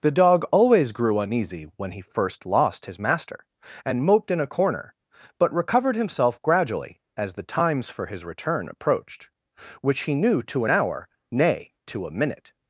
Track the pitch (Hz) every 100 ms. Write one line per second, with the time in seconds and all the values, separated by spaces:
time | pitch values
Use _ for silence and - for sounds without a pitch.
0 | 151 143 180 180 - 185 247 220 127 107
1 | 113 104 101 120 98 87 78 - 98 90
2 | - - 95 - 92 104 131 - - 87
3 | 107 160 - - _ _ - - 135 123
4 | 156 214 - 175 139 - 190 120 - _
5 | _ _ - _ 175 170 170 240 262 220
6 | 214 - 123 - - 175 143 92 64 -
7 | _ - 101 92 92 - 170 143 113 -
8 | 92 98 85 - - 156 87 - - 131
9 | - - - _ _ _ - - 135 135
10 | - 143 220 170 110 135 113 180 107 71
11 | - _ _ 120 165 120 - _ - 107
12 | 85 85 151 - - _